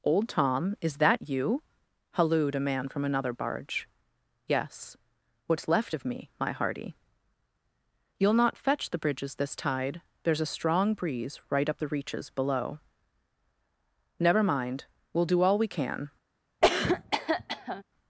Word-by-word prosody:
Old 195 +9 +3
Tom, 150 - +1
is 160 -4 -2
that 200 +7 +4
you?" 140 - 0 0.5
hallooed 160 -4 +3
a 140 0 0
man 135 -1 -1
from 140 0 -3
another 135 -3 0
barge." - - -4 0.6
Yes; - - -2 0.5
what's 165 -2 0
left 190 +9 +2
of - - -4
me, 255 0 -5
my - - -1
hearty."' - - -4 1.2
You'll 200 +1 +5
not 235 +1 +4
fetch 280 +1 0
the 170 - -1
bridges 140 -3 -3
this 140 0 -3
tide, 135 +2 -2 0.2
there's 160 -2 +2
a 160 - +1
strong 175 +7 +2
breeze 140 - -5
right 140 0 +2
up 150 - -2
the 155 - -2
reaches 145 -1 -5
below."" 135 +1 -2 1.4
Never 175 +5 +5
mind, 135 -7 0 0.3
we'll 170 +1 +3
do 180 +1 +3
all 190 +3 +6
we 225 +1 +2
can. 145 -4 -4
155 Hz, 135 wpm, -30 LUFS, 140-180 Hz, 1.4 s, all